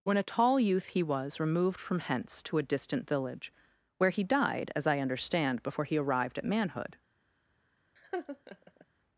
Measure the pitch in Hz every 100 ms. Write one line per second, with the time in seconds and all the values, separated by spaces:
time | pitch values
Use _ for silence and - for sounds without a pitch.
0 | - 202 196 - 240 269 214 185 - 180
1 | 160 139 139 - 156 165 185 185 - 180
2 | - 127 - - - 156 143 139 - 147
3 | - 143 131 127 - _ _ _ _ _
4 | 185 180 190 277 233 123 - - 156 143
5 | 135 127 - 170 139 123 139 - 143 151
6 | 139 127 123 - - 214 190 - - -
7 | _ _ _ _ _ _ _ _ _ -
8 | - 359 - 277 - - - _ - _
9 | _